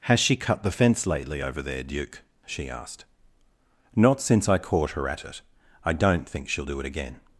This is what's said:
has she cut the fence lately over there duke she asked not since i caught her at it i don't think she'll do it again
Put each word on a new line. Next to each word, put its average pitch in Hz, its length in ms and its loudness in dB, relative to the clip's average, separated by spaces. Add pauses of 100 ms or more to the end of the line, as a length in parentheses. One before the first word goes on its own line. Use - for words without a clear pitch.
has 120 140 4
she - 160 4
cut - 280 -2
the - 80 2
fence 120 360 4
lately 71 360 -2
over 67 200 -4
there 65 220 -6
duke 69 400 -6 (240)
she - 240 -8
asked - 360 -14 (880)
not 120 260 6
since 110 260 2
i 95 120 4
caught 78 320 0
her 67 180 -4
at 71 160 -8
it - 160 -16 (420)
i 85 100 0
don't 87 360 2
think 69 180 -8
she'll 69 200 -6
do 69 160 -6
it 67 40 -6
again 67 360 -8 (180)